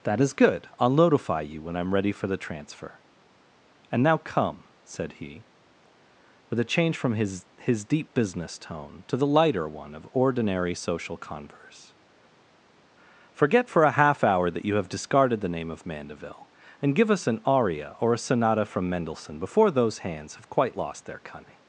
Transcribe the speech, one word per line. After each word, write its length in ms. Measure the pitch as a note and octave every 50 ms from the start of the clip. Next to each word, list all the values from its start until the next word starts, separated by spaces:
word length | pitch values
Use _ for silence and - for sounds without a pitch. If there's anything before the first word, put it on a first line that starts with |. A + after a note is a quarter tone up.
| _
"That 180 | A2+ G#2 G#2+
is 120 | C#3 C3+ -
good, 340 | - B3+ F3+ G2 E2 - - - -
I'll 180 | B2 B2 C3
notify 440 | D3+ E3+ F3 D3+ C3 - - E2+ D#2
you 200 | D#2 D2 D#2 D#2
when 140 | D#2 E2 F2
I'm 180 | F2 F2 F#2 G2
ready 180 | G2 G2 G#2
for 160 | G2 - -
the 100 | F#2+ F#2+
transfer. 640 | F2+ - - F2 D2+ D2 - - - - D#2 - - _ _ _ _ _ _ _ _ _ _ _ _ _ _ _ _ _ _
And 100 | - A#2
now 160 | C3 D#3+ D#3+
come," 480 | D3+ - - - D3 A2+ F2 D2+ - - _ _ _ _
said 300 | - - - F2 D2+ -
he, 320 | - - C#2+ D2 F2+ - _ _ _ _ _ _ _ _ _ _ _ _ _ _ _ _ _ _ _ _ _
with 100 | A#2+ A2+
a 60 | A#2
change 320 | - - F3 E3+ E3 D#3+
from 160 | - - C3 A2
his 320 | G#2+ A2 G2 F#2+ F2+ - _ _
his 280 | - - - A#2+ G#2 G#2
deep 280 | _ D3 D#3+ - _ _
business 440 | B2+ A#2 F#2+ E2+ F2 D#2+ - -
tone 460 | - - - F2 D#2 C#2+ D2 - D#2+ -
to 100 | - -
the 160 | A#2+ C#3+ C#3+ C#3+
lighter 340 | D3+ E3 D#3+ A#2+ F#2 D#2 D#2
one 240 | D2+ D2+ D2 C#2+ D2
of 140 | D#2 - -
ordinary 640 | - C3 B2+ C3+ B2 B2 A2+ G2+ F#2 F#2 F2+ F2 F2
social 440 | - - - F2 E2 - - E2+
converse, 760 | - - - D#2+ D2+ D2 C#2+ - - - - - - - - _ _ _ _ _ _ _ _ _ _ _ _ _ _ _ _ _ _ _ _ _ _ - - - - - _
"forget 360 | _ - D3+ C#3+ - A#3+ B3 -
for 140 | - F3
a 160 | D#3 C#3+ B2+ D3
half 240 | D3 D3 C#3 -
hour 260 | - A2 G2 F2+ F2+ F2
that 160 | E2 - -
you 120 | G#2 G2+
have 120 | G#2 F#2+ -
discarded 520 | - G2 - - - C#3 C3+ B2+ A#2+ G#2
the 160 | G2+ F2 E2+
name 160 | E2 E2 D#2+
of 140 | D#2+ - -
Mandeville, 680 | F#2 D#2+ D2 D2 D2 D2+ C#2+ D2+ D2 - - - _ _ _ - - - _
and 160 | - C#3+ C#3
give 140 | E3+ A3+ G#3+
us 160 | G#3 - -
an 140 | - A2+ A2 -
aria 520 | C3+ C3+ C3+ A#2 F#2+ D#2+ D2 C#2+ D2 - -
or 140 | - A#2 A#2+
a 40 | A#2
sonata 460 | - - C3+ A#2+ A#2 A2 A2 G#2+ G#2
from 240 | - - G#2 F#2 F2+
Mendelssohn 520 | F2+ F2 E2 D#2 D#2 - - - D2+ D2+
before 320 | F2+ - - G#3 A3 G#3
those 340 | D3 C3 A#2+ A2 - - -
hands 300 | G2 D#2+ D#2 D2+ D2+ -
have 140 | - - _
quite 260 | - - C3+ A2 -
lost 300 | G2+ E2 C#2+ C#2 - _
their 120 | - - -
cunning." 380 | _ - - D2+ - - - _ _